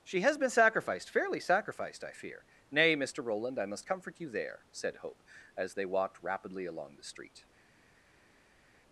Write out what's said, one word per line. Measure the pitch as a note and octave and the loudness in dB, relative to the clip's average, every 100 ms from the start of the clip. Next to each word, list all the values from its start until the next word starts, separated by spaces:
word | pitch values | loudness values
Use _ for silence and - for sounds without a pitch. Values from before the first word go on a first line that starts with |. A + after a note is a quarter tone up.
She | - F#3 | -2 2
has | A#3 D#4 | 4 4
been | C4 | 4
sacrificed | A#3 A3 G#3 - F#2 - | 8 8 6 -2 -4 0
fairly | C4 F#4+ D#3 | 0 0 -2
sacrificed, | - F#3 - - F2 - | 4 4 2 -6 -8 -6
I | C#2+ | -12
fear." | - F#2+ - - - _ | -10 -12 -12 -18 -20 _
"Nay, | C#3+ E3 | 4 6
Mister | D3+ C3+ - | 4 0 -4
Rowland, | A#2+ G#2 A#2+ B2+ | -2 -2 -2 -2
I | G2 | -4
must | F#2 | -6
comfort | - F#3+ F#3 - | -4 -4 -4 -12
you | D#3+ | -6
there," | G#2 C#2+ G1+ _ | -4 -4 -8 _
said | - F#2 - | -6 -6 -6
Hope, | E2 - - - - - | -12 -12 -20 -20 -14 -6
as | F#2 | -6
they | - F#2+ | -4 0
walked | F#2+ F#2+ - | 0 0 -2
rapidly | E2+ F#2+ G2+ F#2 F2 | -4 -4 -6 -6 -6
along | E2 C#2+ | -6 -10
the | C2+ | -14
street. | - - - - - _ _ _ _ _ _ _ _ _ _ _ _ _ _ | -16 -16 -18 -20 -20 _ _ _ _ _ _ _ _ _ _ _ _ _ _